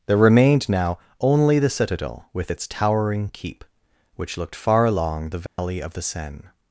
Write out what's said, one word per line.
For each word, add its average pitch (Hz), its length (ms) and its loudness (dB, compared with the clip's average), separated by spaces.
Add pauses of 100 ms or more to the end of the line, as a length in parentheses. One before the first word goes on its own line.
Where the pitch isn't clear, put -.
There 101 100 2
remained 120 520 6
now 90 280 0 (220)
only 147 400 2
the 139 100 0
citadel 82 640 -6
with 90 180 -6
its - 180 -8
towering 107 640 -2
keep, - 360 -14 (500)
which - 220 -10
looked 85 180 -10
far 110 300 2
along 80 440 -2
the 87 100 -8
valley 90 420 -8
of 80 120 -10
the 87 100 -10
Seine. 78 480 -12 (200)